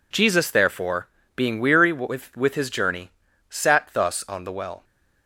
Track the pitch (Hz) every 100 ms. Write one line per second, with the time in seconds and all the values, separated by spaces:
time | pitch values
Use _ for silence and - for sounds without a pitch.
0 | _ - 220 175 - 110 95 - 90 87
1 | - _ _ - 123 110 131 156 170 147
2 | 127 131 - 120 135 151 131 - 95 90
3 | 90 _ _ _ _ - 156 147 - 120
4 | 87 - - 95 90 95 95 87 _ _
5 | _ _